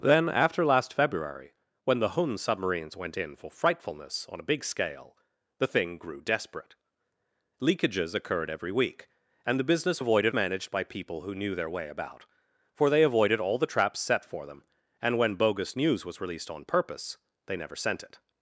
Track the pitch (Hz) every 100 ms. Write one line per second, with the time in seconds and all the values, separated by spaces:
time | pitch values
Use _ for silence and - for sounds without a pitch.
0 | - 160 165 113 160 - 156 127 - -
1 | 147 87 73 67 65 _ _ _ - 123
2 | 107 160 165 104 - 101 92 87 78 95
3 | 87 85 78 71 80 - 165 180 - 76
4 | 73 - - 87 80 151 - - 87 69
5 | - _ _ _ _ _ 131 120 87 85
6 | 85 73 78 110 - 82 - - _ _
7 | _ _ _ _ _ _ 135 185 160 92
8 | 82 98 - 90 80 80 87 107 117 -
9 | - _ _ _ - 131 131 170 180 160
10 | 123 107 110 117 95 95 - 98 92 98
11 | - 82 90 95 101 90 82 87 76 76
12 | 80 - - _ _ _ _ _ 147 151
13 | 156 117 104 107 95 120 147 - 101 -
14 | - 113 - 82 71 71 _ _ _ _
15 | 117 120 113 92 110 101 90 127 156 104
16 | 90 - 92 80 - 78 71 175 - 73
17 | - - _ _ - 92 76 - 110 92
18 | - - _ _